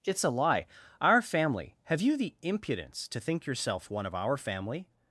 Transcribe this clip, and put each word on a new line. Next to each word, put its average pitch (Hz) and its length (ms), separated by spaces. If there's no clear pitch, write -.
"It 190 120
is - 80
a 160 80
lie! 123 340
Our 214 220
family! 147 640
have 160 180
you 285 160
the 220 240
impudence 156 680
to 123 100
think 160 260
yourself 117 460
one 104 160
of 87 80
our 104 200
family?" 113 520